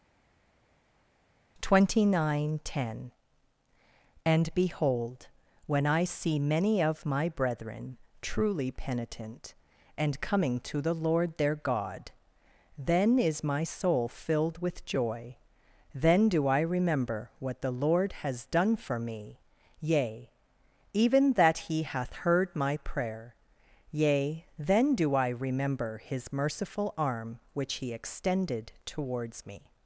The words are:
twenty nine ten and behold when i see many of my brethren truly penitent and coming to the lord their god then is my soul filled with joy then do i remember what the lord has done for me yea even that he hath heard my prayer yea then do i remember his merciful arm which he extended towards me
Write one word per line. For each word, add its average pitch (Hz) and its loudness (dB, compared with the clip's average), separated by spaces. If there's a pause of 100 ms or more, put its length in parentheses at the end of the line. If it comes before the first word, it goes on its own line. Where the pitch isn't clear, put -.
(1600)
twenty 196 4
nine 151 0
ten 120 -6 (1120)
and 160 4
behold 127 0 (380)
when 143 2
i 156 2
see 156 -2
many 170 2
of 156 0
my 147 0
brethren 120 -4 (240)
truly 196 0
penitent 120 -8 (420)
and 147 -2
coming 147 0
to - -6
the 160 -2
lord 165 0
their 147 0
god 104 -4 (680)
then 185 2
is 160 0
my 147 0
soul 139 0
filled 160 -2
with 175 -6
joy 120 -4 (580)
then 170 4
do 156 2
i 135 4
remember 156 0
what 131 -6
the 131 -2
lord 165 2
has 127 -4
done 202 2
for 120 -4
me 113 -8 (420)
yea 123 0 (640)
even 254 4
that 165 6
he 156 -2
hath 127 -6
heard 180 2
my 143 0
prayer 113 -6 (560)
yea 147 0 (120)
then 214 4
do 151 2
i 131 2
remember 127 -2
his - -8
merciful 156 -4
arm 117 -4 (140)
which 139 -4
he 123 -6
extended 165 -4 (140)
towards 123 -6
me 101 -16 (180)